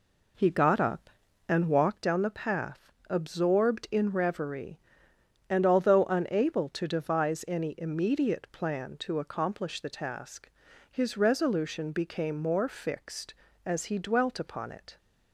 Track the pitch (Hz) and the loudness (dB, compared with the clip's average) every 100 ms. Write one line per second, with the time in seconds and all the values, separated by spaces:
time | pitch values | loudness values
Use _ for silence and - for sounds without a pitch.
0 | _ _ _ _ 185 175 151 196 131 - | _ _ _ _ 2 4 4 4 0 -2
1 | _ _ _ _ - 170 170 143 165 - | _ _ _ _ 0 2 4 4 4 2
2 | 170 175 208 - 233 180 120 - _ _ | 0 0 0 -2 -2 -2 -4 -10 _ _
3 | - 180 156 170 175 196 226 226 - 214 | -4 -4 -4 0 4 4 4 0 -2 0
4 | 208 190 175 175 143 139 127 151 _ _ | 0 2 0 -2 -6 -6 -10 -14 _ _
5 | _ _ _ _ _ 190 185 185 190 196 | _ _ _ _ _ 4 6 6 8 6
6 | 180 180 170 196 294 220 143 - 170 165 | 6 0 0 0 0 0 -4 -6 -4 -4
7 | 156 160 151 160 - 175 160 - 165 156 | -2 0 0 -2 -4 -4 -4 -6 -6 -2
8 | 196 285 262 170 - - 165 139 135 147 | 0 0 0 -2 -6 -6 -4 -4 -6 -10
9 | - 156 143 - 165 208 175 - 143 - | -4 -4 -4 -4 -4 -4 -8 -8 -10 -8
10 | 143 120 127 - - _ _ - _ - | -8 -8 -14 -18 -20 _ _ -20 _ -4
11 | 247 202 208 269 311 180 156 - 156 156 | -4 2 2 4 2 0 -2 -4 -4 -2
12 | 170 - 156 151 160 170 254 - - - | -4 -4 -4 -2 0 0 -2 -4 -6 -6
13 | - - - - _ _ 185 170 - 202 | -10 -14 -14 -20 _ _ -4 -4 -2 -6
14 | 202 233 254 - - - 113 101 - - | 0 0 0 -4 -10 -8 -10 -12 -18 -20
15 | _ _ _ | _ _ _